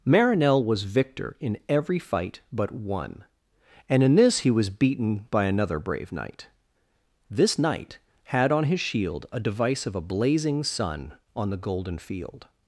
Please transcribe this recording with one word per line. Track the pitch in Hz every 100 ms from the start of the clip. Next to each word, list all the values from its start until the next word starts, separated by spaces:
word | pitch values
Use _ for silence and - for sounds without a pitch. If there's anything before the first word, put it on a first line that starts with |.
Marinell | - 175 240 208 143 135
was | 113 107
victor | 98 110 131 - - -
in | 123 104 -
every | 147 151 175
fight | - 92 90 - _
but | 110 104
one, | - 101 95 60 - - _ _ _ _ - _
and | 131
in | 131
this | 160 247 -
he | 131
was | 113 104
beaten | 98 131 123 110 101 107
by | 107
another | 98 98 101 78
brave | 95 80 -
knight. | 80 53 - - _ _ _ _ _ _ _ _
This | 104 208 -
knight | 156 120 - - _ _
had | - 127 135
on | 151
his | 143 175
shield | - 113 90 78 -
a | 120
device | 110 104 120 139
of | 117
a | 92
blazing | 82 95 123 156 151 143
sun | 143 - 95 76 67 - _
on | - 101
the | 95
golden | 101 92 92 85
field. | - 95 - 113 - _